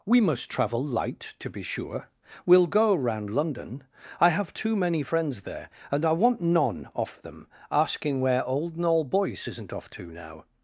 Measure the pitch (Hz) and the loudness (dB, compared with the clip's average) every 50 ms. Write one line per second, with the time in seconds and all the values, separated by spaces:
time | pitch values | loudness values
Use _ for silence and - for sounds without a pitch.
0 | _ 196 233 247 220 175 135 - - - - - 117 104 117 120 143 147 123 101 | _ 4 4 4 6 4 2 0 -4 -6 0 0 0 0 0 -2 -2 0 0 0
1 | 78 113 - _ - - - _ - - - 101 92 - - - 87 71 104 131 | -2 -2 -6 _ -14 -16 -14 _ -10 -8 -8 -8 -8 -6 -6 -6 -6 -6 -6 -8
2 | - _ _ _ _ - - - _ 180 175 185 180 160 190 208 226 214 196 156 | -10 _ _ _ _ -20 -20 -8 _ 6 6 6 6 4 4 4 4 4 4 2
3 | 127 120 110 107 104 101 104 135 160 165 127 - 76 78 113 143 - _ _ - | 2 0 0 -2 -4 -2 0 0 0 0 -4 -6 -8 -10 -10 -12 -12 _ _ -20
4 | - - - - 175 175 156 180 196 - _ - - 226 226 202 185 175 170 160 | -20 -20 0 2 2 2 4 0 -4 -4 _ -6 -2 -2 0 0 0 0 0 -2
5 | 139 - 165 165 165 151 127 98 - 95 85 76 76 - _ - - - - 151 | 0 0 0 0 0 0 -4 -6 -8 -10 -10 -10 -10 -14 _ -20 -6 -4 -2 0
6 | 151 160 160 165 202 247 240 - 175 170 175 170 143 117 90 78 69 - _ - | 2 2 2 4 4 2 2 2 0 2 4 4 2 2 -2 -4 -10 -8 _ -4
7 | 110 - - - - 80 73 78 - _ _ - - - 147 147 160 - - - | -4 -4 -6 -14 -14 -14 -14 -14 -18 _ _ -20 -10 0 0 0 2 0 -2 -4
8 | - 151 139 131 131 131 127 127 131 127 131 143 165 170 165 165 175 170 165 165 | -2 -2 0 0 2 2 2 0 0 -2 -2 -2 -2 -4 -4 -2 0 2 2 2
9 | 151 127 147 196 202 139 101 - - 120 95 107 104 87 - 92 - - - - | 0 0 0 0 0 0 -4 -6 -8 -8 -8 -8 -8 -8 -8 -10 -10 -12 -14 -12
10 | 92 85 82 85 85 80 80 78 - _ _ _ | -12 -10 -10 -12 -12 -12 -12 -14 -16 _ _ _